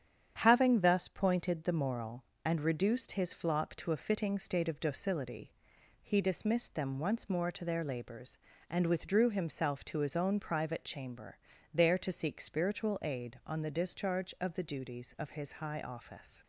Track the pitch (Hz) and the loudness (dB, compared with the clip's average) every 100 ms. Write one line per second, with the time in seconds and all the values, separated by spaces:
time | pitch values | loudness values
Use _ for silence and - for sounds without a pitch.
0 | _ _ _ - 220 240 254 233 175 180 | _ _ _ 4 6 8 8 6 6 4
1 | - - 190 180 - 165 160 165 135 123 | 0 0 2 2 0 0 0 0 0 -2
2 | 113 123 _ _ 160 165 151 156 202 247 | -4 -8 _ _ -2 2 2 2 2 2
3 | - - 180 - 170 151 - - - 151 | -2 -2 -2 -2 0 0 0 -6 -2 -2
4 | - 214 202 196 - 180 160 151 156 135 | 0 0 0 -2 -2 0 0 -2 -4 -2
5 | - 170 123 117 - _ _ _ - _ | -2 -2 -4 -8 -12 _ _ _ -20 _
6 | - 202 190 175 214 240 - - 139 135 | 0 2 2 0 0 0 -2 -4 -2 -2
7 | 165 226 - 175 175 170 170 165 151 123 | -2 -2 -2 0 0 -2 -2 -2 -2 -4
8 | 117 117 123 - - - - 175 170 170 | -6 -10 -10 -12 -18 -20 -4 0 2 2
9 | - 202 240 202 170 - 151 139 - 156 | 2 4 4 2 -2 0 0 0 -4 -2
10 | 143 175 190 202 - 160 156 160 - 147 | 0 2 2 0 0 -2 0 -4 -6 -6
11 | 131 117 107 - - - _ 151 165 180 | -8 -10 -12 -16 -20 -20 _ 4 6 4
12 | - - 156 - - 151 185 208 220 208 | 0 -2 -4 -4 -4 0 0 0 -2 -2
13 | 151 127 120 - - 160 156 147 180 - | -2 -4 -6 -10 -6 -4 -2 0 -2 -2
14 | 196 185 185 - 185 175 160 139 127 123 | -2 -2 -4 -4 -4 -2 -4 -4 -6 -8
15 | 123 - 151 - 143 - 156 151 - 120 | -10 -8 -8 -6 -8 -6 -6 -4 -6 -10
16 | - 95 - - | -12 -16 -14 -16